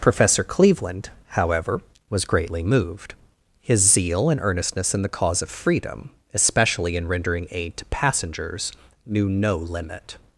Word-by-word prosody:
Professor - - +5
Cleveland, 170 - +2 0.2
however, 85 -1 -1 0.3
was - - -1
greatly 85 0 -2
moved. 100 -4 -1 0.5
His 115 -4 +2
zeal 95 - +6
and 155 -4 +1
earnestness 95 -1 -1
in 100 - -1
the 100 - -3
cause - - -1
of - - -8
freedom, - - -3 0.2
especially 85 0 +3
in 85 0 -5
rendering 85 -1 -3
aid 85 -2 -7
to - - -11
passengers, 80 - -2 0.3
knew 105 -2 -1
no 100 0 0
limit. 85 0 -10
90 Hz, 140 wpm, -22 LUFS, 85-100 Hz, 0.5 s, zeal